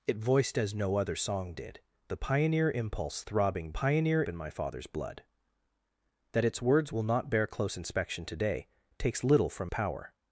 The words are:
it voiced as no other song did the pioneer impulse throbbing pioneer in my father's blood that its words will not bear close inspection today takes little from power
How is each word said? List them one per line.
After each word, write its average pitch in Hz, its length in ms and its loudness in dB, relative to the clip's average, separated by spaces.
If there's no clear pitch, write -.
it 113 100 0
voiced 131 400 2
as 107 160 0
no 101 220 0
other 95 200 0
song 95 380 -4
did - 260 -10
the 87 100 -4
pioneer 160 540 2
impulse 101 520 -4
throbbing 98 480 0
pioneer 156 580 2
in 85 80 -6
my 78 140 -6
father's 67 360 -6
blood - 380 -8
that 117 120 4
its - 160 0
words 143 300 4
will 110 120 -2
not 120 260 0
bear 110 180 2
close - 300 -2
inspection 87 480 -4
today 85 420 -2
takes - 260 0
little 127 260 6
from 90 220 -6
power 87 480 -4